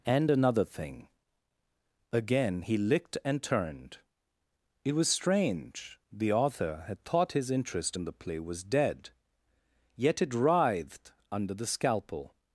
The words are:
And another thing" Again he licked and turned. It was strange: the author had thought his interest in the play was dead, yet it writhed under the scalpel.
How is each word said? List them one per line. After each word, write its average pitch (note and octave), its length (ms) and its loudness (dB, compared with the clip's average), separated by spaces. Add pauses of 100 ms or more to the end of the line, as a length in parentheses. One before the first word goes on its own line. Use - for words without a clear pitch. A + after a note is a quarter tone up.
And D3 260 4
another B2+ 340 4
thing" C#2 440 -8 (1040)
Again A2+ 500 2
he G2+ 180 -2
licked G#2 480 0
and C#3 160 0
turned. D#2 560 -2 (880)
It C#3 80 0
was D#3 160 2
strange: D#3+ 920 0 (120)
the G#2+ 200 0
author G#2 560 0
had G2+ 160 -8
thought E3+ 280 2
his C3 180 -2
interest B2+ 480 -2
in F2+ 80 -4
the D#2+ 80 -6
play D#2+ 260 -8
was E2+ 280 -8
dead, G#2 460 -2 (840)
yet C#3+ 260 0
it C#3 120 -2
writhed B2 800 0 (180)
under G2+ 220 -2
the A2 120 -6
scalpel. G2 720 -4 (180)